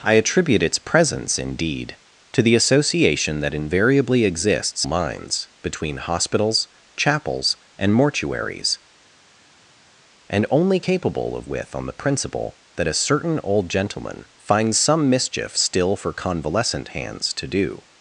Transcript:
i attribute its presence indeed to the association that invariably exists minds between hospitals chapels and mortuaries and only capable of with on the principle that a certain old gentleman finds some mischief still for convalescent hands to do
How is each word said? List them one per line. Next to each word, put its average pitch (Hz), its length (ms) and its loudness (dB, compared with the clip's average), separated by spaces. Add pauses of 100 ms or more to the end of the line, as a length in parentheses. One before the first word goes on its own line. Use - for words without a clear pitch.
i 104 100 4
attribute 110 500 4
its 78 160 0
presence 135 580 0
indeed 67 600 -4 (340)
to - 100 2
the 117 140 6
association 113 880 2
that 71 120 -2
invariably 113 720 2
exists 90 600 0
minds 67 680 -4 (120)
between 80 360 -4
hospitals 104 680 0 (300)
chapels 139 600 -2 (200)
and 98 160 2
mortuaries 113 840 0 (1500)
and 101 220 0
only 180 300 2
capable 71 580 -2
of 60 140 -10
with 67 300 -8
on 65 100 -6
the 64 80 -6
principle - 640 -4 (200)
that 82 100 0
a 78 60 0
certain 151 500 0
old 98 260 0
gentleman 64 560 -4 (120)
finds 110 420 0
some 151 320 2
mischief 117 460 -2
still 92 380 0
for 82 180 -6
convalescent 82 760 -2
hands 55 460 -8
to - 120 -8
do 69 360 -2 (180)